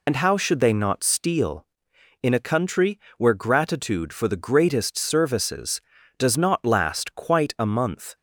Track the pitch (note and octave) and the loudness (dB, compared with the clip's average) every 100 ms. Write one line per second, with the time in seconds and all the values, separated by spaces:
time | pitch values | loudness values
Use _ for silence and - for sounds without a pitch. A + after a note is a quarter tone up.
0 | - C3+ F3+ G3 - D3+ B2 G#2+ G#2 - | -2 -2 0 0 0 2 2 2 -2 -2
1 | - - E3+ E3 F#2 D2+ _ _ _ _ | -2 -2 -2 -2 -2 -4 _ _ _ _
2 | _ _ B2 B2 - D#3+ F3+ - F#3+ G3+ | _ _ 0 0 0 0 0 0 0 -2
3 | - _ A#2 G2+ A2 C3 D#3 D3+ - F#2+ | -18 _ 2 2 2 2 2 -4 -2 -2
4 | D#2+ - A2 F2+ - C#3 E3+ C3+ - - | -4 -2 -2 -2 2 2 4 0 -4 -6
5 | - D#3 D#3+ A#2 - B1+ A#1 - _ _ | -2 0 2 0 -2 -6 -8 -8 _ _
6 | _ _ B2+ A#2+ F3+ F#3+ A#2 G#2+ D#2+ - | _ _ 0 2 2 2 2 2 0 -4
7 | - - - E3 D3+ - G#2+ A2 B2 E2 | -10 -12 0 2 2 0 0 0 -2 -4
8 | - - | -12 -18